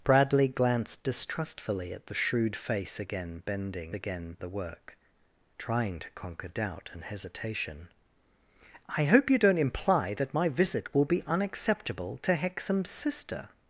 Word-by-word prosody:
Bradley 140 0 +6
glanced 125 -3 0
distrustfully 110 - -3
at - - -14
the - - -9
shrewd 115 -3 +1
face 100 -4 -2
again 90 -4 -7
bending 100 -4 -5
again 90 -4 -7
the 90 - -10
work, 90 -4 -9 0.6
trying 115 -7 -2
to - - -10
conquer 85 -2 -11
doubt - - -5
and 85 - -13
hesitation: 95 -4 -6 1.0
'I 150 - +1
hope 250 - +7
you 265 - +7
don't 200 -6 +6
imply 155 - +2
that 135 +1 -3
my 170 +3 +2
visit 185 +3 +2
will 140 +1 +5
be 175 +4 +1
unacceptable 195 - -1
to 185 - +2
Hexam's 185 +2 0
sister? 295 0 0
120 Hz, 140 wpm, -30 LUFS, -, 1.0 s, hope